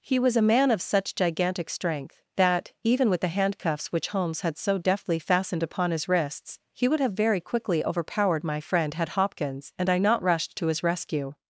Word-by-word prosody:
He 260 - +1
was 250 -1 +3
a 230 - +4
man 240 +5 +5
of 215 -6 +1
such 195 +1 0
gigantic 180 0 -1
strength 155 -6 -5
that, 180 -2 +2
even 245 +1 +3
with 180 - 0
the 180 - +1
handcuffs 185 -4 -1
which 165 - -1
Holmes 175 -5 -2
had 165 -3 -2
so 195 0 0
deftly 185 -2 0
fastened 180 +1 0
upon 175 +2 -1
his 160 +1 -3
wrists, 165 -6 -1 0.2
he 250 - +1
would 310 +4 +2
have 260 -6 +1
very 215 0 +2
quickly 195 -3 -2
overpowered 170 -1 0
my 150 -2 -2
friend 155 -1 -1
had 165 -2 -2
Hopkins 150 -8 -3
and 185 0 -1
I 180 0 +4
not 210 +3 +3
rushed 170 -3 0
to 165 - -2
his 160 +1 -1
rescue. 150 -5 -2
180 Hz, 200 wpm, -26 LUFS, 165-200 Hz, 0.2 s, man